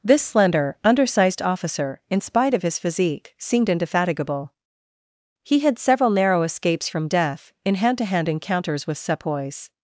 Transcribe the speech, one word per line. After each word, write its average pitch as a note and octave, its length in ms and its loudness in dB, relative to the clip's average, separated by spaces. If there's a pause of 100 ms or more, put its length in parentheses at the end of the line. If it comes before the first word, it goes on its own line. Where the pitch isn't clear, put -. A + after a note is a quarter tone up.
This C4 180 6
slender, E3+ 600 2
undersized A3+ 580 2
officer, D#3+ 680 -4
in G3 120 0
spite B3+ 320 0
of F#3+ 80 0
his E3+ 160 -2
physique, E3+ 600 -4
seemed A#3 320 0
indefatigable. D#3 800 -2 (920)
He C#4+ 180 2
had C#4+ 180 2
several B3+ 320 2
narrow F#3+ 320 2
escapes E3 440 -2
from D#3 200 -4
death, D#3 440 -2 (140)
in G3 100 2
hand A#3 220 0
to A#3 80 -2
hand F3 240 0
encounters D#3+ 560 -4
with D3+ 120 -6
sepoys. D3 760 -6 (180)